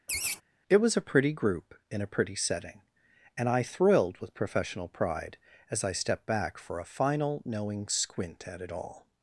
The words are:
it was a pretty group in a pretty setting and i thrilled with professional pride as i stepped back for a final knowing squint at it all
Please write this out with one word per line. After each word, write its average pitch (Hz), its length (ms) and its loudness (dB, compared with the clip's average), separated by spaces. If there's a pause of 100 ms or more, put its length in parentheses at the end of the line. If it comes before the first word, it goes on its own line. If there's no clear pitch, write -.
(680)
it 196 100 8
was 214 200 4
a 180 40 2
pretty 143 300 4
group 101 440 -2 (160)
in 104 100 -2
a 101 60 -4
pretty 95 260 0
setting 87 480 -6 (560)
and 120 100 0
i 123 140 4
thrilled 131 560 4
with - 160 -14
professional 95 540 -2
pride 82 500 -4 (320)
as 120 140 -4
i 98 80 0
stepped - 360 -4
back 101 300 -2
for 85 240 -8
a 87 60 -10
final 147 580 0
knowing 104 460 -4
squint - 580 -4
at 90 140 -10
it 87 100 -8
all - 340 -10 (160)